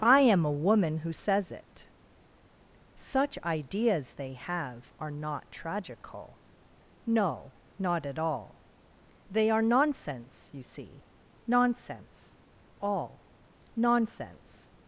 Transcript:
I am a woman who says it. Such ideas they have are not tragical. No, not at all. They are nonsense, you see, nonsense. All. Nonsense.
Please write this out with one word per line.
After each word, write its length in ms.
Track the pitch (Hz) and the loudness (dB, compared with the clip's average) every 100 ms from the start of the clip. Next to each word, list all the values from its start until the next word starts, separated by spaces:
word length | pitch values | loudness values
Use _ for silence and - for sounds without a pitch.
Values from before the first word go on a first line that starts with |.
I 200 | 226 277 | 8 8
am 220 | 262 185 | 8 6
a 60 | 156 | 4
woman 480 | 147 165 220 165 156 | 2 4 4 2 -2
who 140 | 165 | -4
says 400 | 160 - 196 185 | -4 0 0 0
it. 380 | - - - - - - - - _ - _ - - - - | -12 -16 -20 -20 -20 -20 -20 -20 _ -20 _ -20 -20 -20 -20
Such 420 | - 269 285 - | -4 -2 -2 -4
ideas 680 | 170 160 139 202 233 170 131 | -4 -4 -4 0 2 0 -4
they 200 | - 135 | -10 -10
have 600 | 127 - 175 135 120 - - | -10 -6 -6 -6 -10 -18 -10
are 140 | 151 | -8
not 400 | 147 151 143 - | -6 -6 -6 -10
tragical. 880 | - 165 196 180 117 - 104 92 - - - - - - - - | -12 -6 -6 -8 -16 -14 -16 -16 -20 -20 -20 -20 -20 -20 -10 0
No, 480 | 226 185 110 127 - - - | 2 2 -2 -12 -20 -20 -4
not 280 | 190 170 143 | -2 -2 -2
at 120 | 135 | -2
all. 440 | 160 131 95 - - _ _ - - - - | -2 -2 -6 -20 -20 _ _ -20 -20 -20 -4
They 200 | 202 220 | 0 2
are 120 | 220 | 4
nonsense, 880 | 220 247 302 277 - 127 120 - - | 4 4 4 0 -6 -8 -10 -20 -16
you 80 | 139 | -14
see, 420 | 127 - 104 143 - - _ - - | -14 -14 -16 -18 -20 -20 _ -12 0
nonsense. 920 | 247 247 240 - 117 - - - - _ - - - | 2 2 0 -10 -14 -14 -20 -20 -20 _ -20 -20 -6
All. 500 | 202 196 120 - - - _ _ - | -2 -2 -4 -12 -20 -20 _ _ -10
Nonsense. 960 | - 240 240 226 - 101 87 - - - - | 0 2 4 0 -6 -12 -14 -20 -20 -20 -20